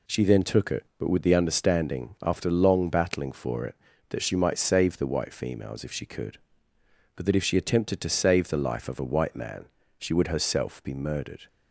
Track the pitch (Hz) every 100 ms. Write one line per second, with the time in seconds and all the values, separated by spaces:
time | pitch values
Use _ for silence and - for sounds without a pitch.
0 | - - 98 101 95 107 - - _ _
1 | - 90 90 87 85 - 98 85 76 65
2 | 60 - - 87 87 85 95 92 87 85
3 | 85 - 67 - - 60 58 - _ _
4 | _ - - 92 87 76 - 92 92 -
5 | 69 67 - - 64 60 53 55 - -
6 | - - 53 - _ _ _ _ _ _
7 | _ - 90 95 - 92 - 117 110 98
8 | 80 - 92 92 85 76 65 57 - 65
9 | 65 73 80 - 55 50 50 _ _ _
10 | - 82 85 80 - 78 58 - - 67
11 | 71 73 - - - _ _